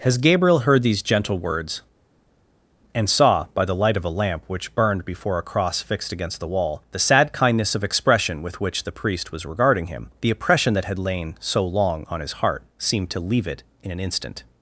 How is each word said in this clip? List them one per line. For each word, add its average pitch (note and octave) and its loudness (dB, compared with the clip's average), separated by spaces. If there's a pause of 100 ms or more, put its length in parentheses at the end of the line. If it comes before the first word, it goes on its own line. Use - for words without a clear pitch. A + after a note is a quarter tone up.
As B2 4
Gabriel F3 4
heard C3 4
these A2 2
gentle G#2 0
words, E2 -6 (1120)
and A2 0
saw, G2+ 4
by F#2+ 2
the F#2 0
light G#2 2
of F#2 -2
a E2+ -4
lamp F#2 -2
which - -8
burned G#2 0
before F#2 -4
a E2+ -2
cross F#2 -2
fixed - -6
against F2 -6
the E2+ -8
wall, E2 -2 (120)
the - -2
sad C#3+ 4
kindness A2+ 2
of G2 -2
expression G2+ 0
with E2+ -10
which - -4
the G2+ -6
priest - -4
was D#2+ -10
regarding F2+ 2
him, A#1 -12
the A#2 2
oppression C3+ 2
that G2 0
had G2 -4
lain F#2 -4
so - -2
long F2+ 0
on E2 -4
his - -10
heart F2+ -2 (140)
seemed F#2+ -2
to F#2 -4
leave G2+ 0
it D2 -8 (180)
in F#2+ -8
an F2 -6
instant. D#2+ -6 (180)